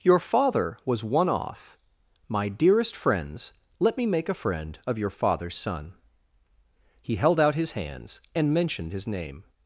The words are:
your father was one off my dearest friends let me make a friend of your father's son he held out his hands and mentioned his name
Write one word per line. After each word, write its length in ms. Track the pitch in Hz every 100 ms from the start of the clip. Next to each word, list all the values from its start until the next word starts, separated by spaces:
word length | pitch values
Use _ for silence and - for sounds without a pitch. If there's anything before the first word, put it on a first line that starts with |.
your 160 | 180 180
father 580 | - 247 277 113 85 113
was 180 | - 117
one 260 | 110 139 180
off 480 | 110 - - - - _ _ _ _ _
my 200 | 107 104
dearest 480 | 101 170 214 233
friends 580 | - 143 98 73 73 - _ _ _
let 200 | 208 226
me 80 |
make 240 | 240 165 160
a 40 |
friend 480 | 185 107 82 80 80
of 140 | - 110
your 100 | 101
father's 460 | - 107 85 85
son 380 | - 110 82 76 - _ _ _ _ _ _ _ _ _ _
he 140 | -
held 240 | 104 147 160
out 160 | 151
his 160 | 147 160
hands 500 | 113 76 65 57 - _
and 180 | 165 151
mentioned 380 | 160 175 - 82
his 160 | 95 110
name 380 | 98 76 71 - _